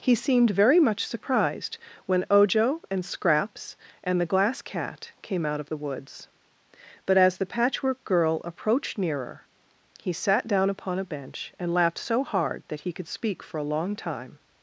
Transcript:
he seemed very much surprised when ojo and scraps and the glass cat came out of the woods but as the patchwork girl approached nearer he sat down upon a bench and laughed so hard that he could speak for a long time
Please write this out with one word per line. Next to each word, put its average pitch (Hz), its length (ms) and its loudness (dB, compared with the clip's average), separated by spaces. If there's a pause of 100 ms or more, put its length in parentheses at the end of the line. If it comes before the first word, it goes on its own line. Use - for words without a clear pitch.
he 247 140 4
seemed 240 340 4
very 208 300 4
much 233 260 2
surprised - 720 -2 (300)
when 185 240 2
ojo 220 580 4
and 185 160 -4
scraps - 720 -2 (280)
and 185 160 0
the 175 60 2
glass 196 380 0
cat - 480 -8 (100)
came 175 240 -4
out 151 140 -2
of 147 100 -10
the 156 100 -4
woods 139 520 -10 (760)
but 190 120 4
as 185 200 6
the 190 80 -2
patchwork 254 600 -2
girl 165 400 2
approached - 520 -2
nearer 147 480 -4 (540)
he 180 140 -4
sat 208 340 0
down 196 220 2
upon 185 300 -4
a 190 60 -4
bench 143 540 -10
and 175 160 -2
laughed 170 240 2
so 240 240 -2
hard 147 460 -2
that 151 120 -6
he 175 120 -4
could - 160 -10
speak - 340 -4
for - 140 -10
a 151 80 -2
long 160 320 -2
time 131 420 -8 (240)